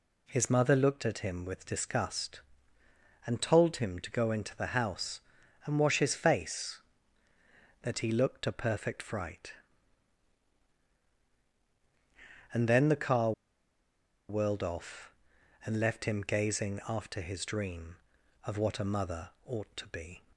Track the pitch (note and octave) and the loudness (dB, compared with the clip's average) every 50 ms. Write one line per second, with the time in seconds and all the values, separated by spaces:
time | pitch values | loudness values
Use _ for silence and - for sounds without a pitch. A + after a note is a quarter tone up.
0 | _ _ _ _ _ - - C3 A2 - B2+ B2 B2 C3+ C#3+ C3 C3 C#3 C#3 - | _ _ _ _ _ -4 0 0 2 4 4 4 6 6 6 6 6 4 2 2
1 | - A2+ G2+ - - G2 F2+ F2 F2+ F2+ F#2 - - - G2+ - - - - A#2+ | -4 -4 -2 -2 -4 -4 -4 -4 -4 -6 -8 -8 -6 -6 -4 -4 -4 -2 0 -2
2 | G2 - - - - - - - - _ - _ _ _ _ _ _ _ _ _ | -2 0 -4 -8 -8 -8 -12 -20 -20 _ -20 _ _ _ _ _ _ _ _ _
3 | _ _ _ _ - - A#2+ A2 - - D#3+ E3 E3+ E3 D#3+ - A#2+ F#2+ F2+ F2 | _ _ _ _ -4 -4 -2 -2 2 6 8 8 8 8 2 -2 -4 -4 -4 -8
4 | - - - A#2+ A#2 A2+ A2 A2 G2+ - - - G#2 F#2 G#2 B2+ A#2 G#2 E2+ - | -10 -6 -2 0 0 2 0 -2 -4 -6 -6 -6 -6 0 0 0 0 0 -2 -6
5 | - - - - _ _ _ _ - _ _ _ - - D3 D3 D3+ D3 - - | -8 -10 -10 -14 _ _ _ _ -20 _ _ _ -6 -2 2 2 4 2 4 2
6 | D3+ C3 - - - E3 D3 F#2+ - - - - - - - - _ _ _ _ | 2 0 0 2 4 4 4 4 -2 -8 -10 -8 -8 -10 -12 -14 _ _ _ _
7 | _ _ _ _ _ _ _ _ _ _ _ - - _ _ _ - B2 A2+ - | _ _ _ _ _ _ _ _ _ _ _ -20 -20 _ _ _ -6 -6 -4 -2
8 | - A2+ A2+ A2+ B2+ - - - - - - - - A#2 G#2+ - - B2 - - | 0 0 4 4 2 2 0 -4 -6 -6 -4 -2 0 0 0 0 -2 -6 -6 -6
9 | - - - G#2 F2 D#2+ F2 _ - - - - _ _ _ _ _ _ _ _ | -10 -6 -6 -6 -6 -6 -10 _ -18 -20 -20 -20 _ _ _ _ _ _ _ _
10 | _ _ _ _ _ _ _ _ _ _ _ _ _ _ _ _ _ _ _ _ | _ _ _ _ _ _ _ _ _ _ _ _ _ _ _ _ _ _ _ _
11 | _ _ _ _ _ _ _ _ _ _ _ _ _ _ _ _ _ _ _ _ | _ _ _ _ _ _ _ _ _ _ _ _ _ _ _ _ _ _ _ _
12 | _ _ _ - - - - - - - - A#2 A#2+ A2 A#2 B2+ C#3+ D3+ D3+ C#3+ | _ _ _ -20 -20 -20 -20 -20 -20 -4 0 2 4 6 6 6 6 6 4 2
13 | - - C3 A#2+ A2+ A2+ A2 _ _ _ _ _ _ _ _ _ _ _ _ _ | 2 2 2 4 4 2 0 _ _ _ _ _ _ _ _ _ _ _ _ _
14 | _ _ _ _ _ - G2+ G#2+ G#2+ G#2 G#2 G2+ G2 F2 E2+ E2+ - - - - | _ _ _ _ _ -6 -2 0 0 0 0 0 -2 -4 -4 -6 -8 -12 -16 -16
15 | - - _ _ _ _ _ _ _ _ _ _ - B2 A2 A2 A2 A2 A2+ - | -18 -20 _ _ _ _ _ _ _ _ _ _ -6 -4 0 2 2 0 0 0
16 | - A#2 G#2+ G2+ G2 - A2 G#2 G#2+ G#2+ G2+ - A2 G2+ G2 G2+ - - A2+ A2 | -2 -2 -2 -2 -2 0 0 0 2 0 0 -2 -2 -4 -4 -6 -6 -4 -4 -4
17 | - - - G#2 E2+ E2 F#2+ F2+ - - - G#2+ G2+ F#2 F2 E2 E2 E2 F2 - | -6 -6 -8 -8 -6 -6 -6 -8 -6 -6 -4 -4 -4 -4 -8 -10 -12 -14 -16 -18
18 | _ _ _ _ _ _ _ _ - - G#2 G#2 G#2+ G#2 - - G2+ G2 G2+ G2+ | _ _ _ _ _ _ _ _ -10 -6 -2 0 0 0 0 -2 -2 -2 0 -2
19 | G2 F2+ E2+ E2 F2 - _ _ _ - B2+ G#2+ G2+ _ _ - - - - F2 | -2 -4 -6 -8 -10 -14 _ _ _ -8 -8 -8 -8 _ _ -16 -14 -10 -12 -12
20 | D#2+ E2 F2 - _ _ _ | -12 -12 -16 -20 _ _ _